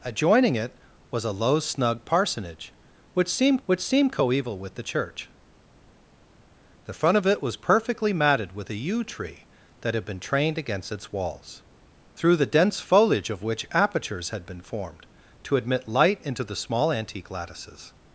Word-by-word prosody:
Adjoining 160 - +4
it 115 +3 -5 0.3
was 120 -2 -3
a 115 - -2
low 115 +10 +2
snug 120 -6 -1
parsonage, 100 - -1 0.4
which 180 -1 +1
seemed 265 +6 +3
which 185 -1 +1
seemed 270 0 +3
coeval 125 - 0
with 95 0 -11
the - - -7
church. - - -5 1.6
The - - -10
front 170 +7 +4
of 195 - 0
it 200 +1 +3
was - - -3
perfectly 220 -2 +2
matted 140 - +2
with 105 +1 -10
a 105 - -5
yew 195 - -2
tree - - -11 0.3
that 115 -1 -2
had 115 - -2
been 95 -3 -9
trained 150 - 0
against 105 - -5
its - - -9
walls, - - -7 0.5
through 170 +1 +4
the 145 0 0
dense 180 +7 +5
foliage 210 - +4
of 105 -3 -6
which 110 0 -3
apertures 160 - 0
had 100 -6 -8
been 90 -1 -12
formed 85 - -10 0.4
to 140 - +1
admit 125 -1 -2
light 190 - +4
into 135 -5 -4
the 105 -2 -9
small 145 +8 0
antique 105 - -6
lattices. 85 -2 -11
130 Hz, 170 wpm, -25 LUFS, -, 1.6 s, dense